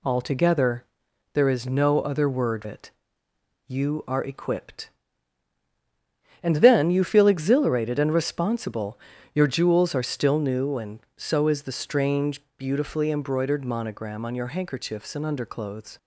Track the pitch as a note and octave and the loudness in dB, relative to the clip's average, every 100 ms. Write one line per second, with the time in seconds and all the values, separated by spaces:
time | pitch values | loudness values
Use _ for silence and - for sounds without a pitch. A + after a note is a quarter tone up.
0 | - B2 - C3 E3+ D3+ B2+ A#2+ _ _ | 0 -2 -2 0 2 2 0 -2 _ _
1 | _ _ _ - C#3 B2+ B2+ C3 D3 D3 | _ _ _ 0 2 0 -2 0 2 2
2 | C#3 C#3+ C#3+ B2+ A#2+ A2 G#2+ - - _ | 0 0 0 0 -2 -2 -8 -14 -18 _
3 | _ _ _ _ _ _ _ B2+ C#3+ D3+ | _ _ _ _ _ _ _ -4 -2 -2
4 | - C3 - C3+ - G#2 - - - _ | -2 -4 -4 -8 -4 -4 -6 -18 -20 _
5 | _ _ _ _ _ _ _ _ _ _ | _ _ _ _ _ _ _ _ _ _
6 | _ _ _ _ E3+ D3+ B3 G#3+ D#3+ F3+ | _ _ _ _ -2 6 8 8 4 2
7 | F#3 G#3+ G#3 F3+ D#3 C4+ E3+ B2 A2+ B2 | 4 6 6 4 2 4 4 0 0 0
8 | D3+ E3 - - F3+ A#3 - A2 G2+ - | 2 2 -2 -4 -2 -2 -4 -6 -6 -8
9 | - - - D3 D3 D#3+ F3 F3 F3+ C3+ | -20 -20 -4 2 2 4 4 4 2 0
10 | B2 - C#3 D3+ C#3+ B2+ C#3 C3+ G#2 A2 | -4 0 2 2 0 0 -2 -4 -6 -12
11 | _ _ - D3+ D3+ D3 C3+ - - D3 | _ _ -4 0 2 0 -4 -10 -4 -2
12 | C#3 C#3+ D3 C#3 _ _ C3+ C#3+ C#3+ D#3 | 0 0 -2 -4 _ _ -4 -2 -2 -2
13 | D3+ D3 C#3 C3 C3 D3 B2+ A#2 A2+ G2+ | -2 -2 -2 -2 0 -2 -2 -4 -4 -6
14 | G#2+ G#2+ A#2 B2 B2 E3 F#3 C3 - G#2+ | -8 -6 -6 -6 -6 -6 -6 -8 -8 -10
15 | - D3 D#3 C#3+ A#2 - G#2 G#2+ - - | -8 -6 -4 -4 -6 -6 -8 -8 -14 -20